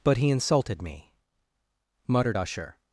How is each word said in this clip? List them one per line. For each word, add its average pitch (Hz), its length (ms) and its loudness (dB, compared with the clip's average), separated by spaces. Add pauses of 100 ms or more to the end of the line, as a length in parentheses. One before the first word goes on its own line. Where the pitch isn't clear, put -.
"But 139 140 4
he 143 120 2
insulted 131 520 0
me," 76 320 -12 (920)
muttered 123 300 2
usher. 87 420 -6 (140)